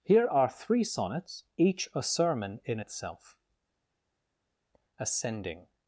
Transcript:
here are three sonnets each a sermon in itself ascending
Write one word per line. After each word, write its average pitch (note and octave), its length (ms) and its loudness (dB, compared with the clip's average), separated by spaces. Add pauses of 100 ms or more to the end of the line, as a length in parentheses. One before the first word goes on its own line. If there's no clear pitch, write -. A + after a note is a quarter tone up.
here A3+ 240 6
are C3+ 240 4
three - 360 0
sonnets A2+ 600 -6 (120)
each F#3 380 2
a C#3 80 -2
sermon A#2 640 -2
in A2 140 -4
itself - 600 -12 (1600)
ascending F#2 720 -6 (180)